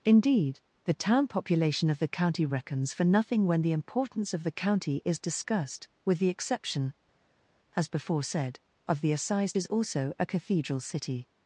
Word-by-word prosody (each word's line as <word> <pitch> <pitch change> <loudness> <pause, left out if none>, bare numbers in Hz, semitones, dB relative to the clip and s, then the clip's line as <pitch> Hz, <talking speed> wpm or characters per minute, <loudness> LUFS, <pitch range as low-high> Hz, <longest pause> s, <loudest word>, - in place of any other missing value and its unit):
Indeed, 220 - +6 0.2
the 170 - +2
town 245 - +3
population 165 - +2
of 145 - -2
the 160 - +1
county 170 0 +1
reckons 135 -1 -2
for 180 - -1
nothing 210 +4 +4
when 170 -2 +3
the 165 0 +2
importance 210 - -2
of 170 -3 -3
the 165 - -1
county 185 -5 0
is 170 -3 0
discussed, 170 - -3 0.2
with 185 -3 +3
the 185 +2 +3
exception, 170 - -2 0.8
as 165 -3 0
before 160 -1 -1
said, 140 -3 -3 0.3
of 165 -4 0
the 155 -2 +2
assize 200 +6 0
is 190 -2 0
also 175 -11 -1
a 180 - +1
cathedral 165 -8 -1
city. 130 -4 -6
170 Hz, 170 wpm, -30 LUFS, 150-200 Hz, 0.8 s, Indeed